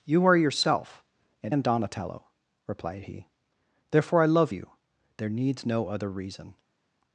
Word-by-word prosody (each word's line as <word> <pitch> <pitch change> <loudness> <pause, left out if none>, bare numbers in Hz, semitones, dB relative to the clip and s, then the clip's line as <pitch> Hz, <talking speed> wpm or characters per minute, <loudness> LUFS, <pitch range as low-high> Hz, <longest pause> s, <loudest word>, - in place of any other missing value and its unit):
"You 170 +4 +3
are 185 -1 +8
yourself, 145 -5 +1 0.4
and 150 - -2
am 145 -2 +1
Donatello," 120 -3 -3 0.4
replied 95 +4 -9
he. - - -15 0.6
"Therefore 155 +2 +4
I - - +5
love 160 -5 +4
you! 95 -2 -10 0.5
There 110 -1 -5
needs 130 +4 -3
no 115 -1 -2
other 105 -1 -6
reason." 95 0 -11
125 Hz, 145 wpm, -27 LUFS, 105-155 Hz, 0.6 s, are